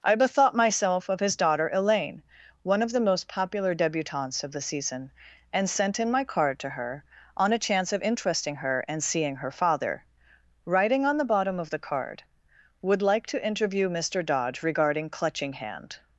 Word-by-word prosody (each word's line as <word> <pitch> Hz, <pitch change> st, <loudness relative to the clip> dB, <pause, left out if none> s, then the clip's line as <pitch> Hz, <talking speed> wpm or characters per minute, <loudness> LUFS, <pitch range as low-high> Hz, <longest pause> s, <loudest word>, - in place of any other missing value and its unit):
I 205 Hz, -, +6 dB
bethought 260 Hz, +1 st, +5 dB
myself 200 Hz, -5 st, +3 dB
of 190 Hz, -1 st, 0 dB
his 200 Hz, -2 st, +2 dB
daughter, 155 Hz, 0 st, +2 dB
Elaine, 195 Hz, -3 st, +1 dB, 0.4 s
one 195 Hz, +3 st, +2 dB
of 230 Hz, 0 st, 0 dB
the 250 Hz, -2 st, +1 dB
most 185 Hz, -3 st, +2 dB
popular 190 Hz, -1 st, -2 dB
debutantes 155 Hz, -6 st, -2 dB
of 145 Hz, -, -8 dB
the 145 Hz, -, -7 dB
season, 135 Hz, -2 st, -4 dB, 0.4 s
and 190 Hz, 0 st, +1 dB
sent 200 Hz, +3 st, 0 dB
in 230 Hz, 0 st, +1 dB
my 260 Hz, +3 st, +2 dB
card 150 Hz, -, 0 dB
to 135 Hz, -, -6 dB
her, 130 Hz, +1 st, -7 dB, 0.3 s
on 195 Hz, +3 st, +4 dB
a 235 Hz, -, +2 dB
chance 195 Hz, -4 st, +1 dB
of 200 Hz, -, 0 dB
interesting 180 Hz, -9 st, -1 dB
her 130 Hz, -2 st, -2 dB
and 155 Hz, 0 st, -4 dB
seeing 150 Hz, -5 st, 0 dB
her 130 Hz, 0 st, -7 dB
father, 165 Hz, -4 st, 0 dB, 0.6 s
writing 210 Hz, -, +3 dB
on 290 Hz, +1 st, +3 dB
the 290 Hz, -5 st, 0 dB
bottom 195 Hz, -3 st, +1 dB
of 165 Hz, -2 st, -6 dB
the 155 Hz, -, -4 dB
card: -, -, -6 dB, 0.6 s
"Would 200 Hz, +1 st, +2 dB
like 205 Hz, +2 st, +3 dB
to -, -, -4 dB
interview 195 Hz, -3 st, 0 dB
Mister 170 Hz, +2 st, -2 dB
Dodge 130 Hz, -2 st, -2 dB
regarding 155 Hz, -1 st, +1 dB
Clutching 155 Hz, -4 st, -3 dB
Hand." 105 Hz, -5 st, -11 dB
180 Hz, 180 wpm, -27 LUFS, 150-205 Hz, 0.6 s, I